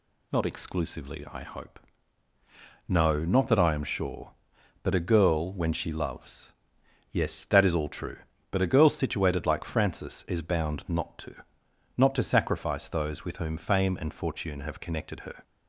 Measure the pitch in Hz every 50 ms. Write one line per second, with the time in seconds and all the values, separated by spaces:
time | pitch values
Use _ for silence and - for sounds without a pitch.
0 | _ _ _ _ _ _ - 139 - 87 - - - - - 92 82 - - -
1 | 69 69 73 76 76 76 - 65 64 - - 67 69 - _ - _ _ _ _
2 | _ _ _ _ _ _ _ _ _ _ _ - - - - _ _ - 92 85
3 | 80 80 76 76 80 82 98 131 123 - 113 95 90 82 78 73 73 - - -
4 | 80 69 65 65 - - _ _ _ _ _ _ _ _ _ _ _ 98 85 90
5 | 85 95 113 107 98 87 80 78 82 92 101 95 82 80 78 - - 90 76 78
6 | 78 67 62 - - - - - - - _ _ _ _ _ _ _ _ _ _
7 | _ _ - 92 80 76 - - - _ - 101 95 92 85 82 76 73 - -
8 | - 64 - - - _ _ _ _ _ - 92 92 85 127 135 156 151 143 -
9 | 139 113 - 104 95 92 87 90 78 80 78 - - - - 117 107 92 76 -
10 | - 71 - - - - 90 85 80 - 87 82 80 76 76 76 - - 85 85
11 | 82 - _ - - - - - - _ _ _ _ _ _ _ _ _ _ -
12 | 127 135 135 131 113 - - 113 - - 95 - - 80 73 71 - - - 82
13 | 76 76 76 - - 90 - - 87 78 80 78 - - 101 95 95 95 92 -
14 | 78 78 - - - 82 - - - 78 73 71 71 71 71 - - - 82 78
15 | - - - - - 78 78 - - _ _ _ _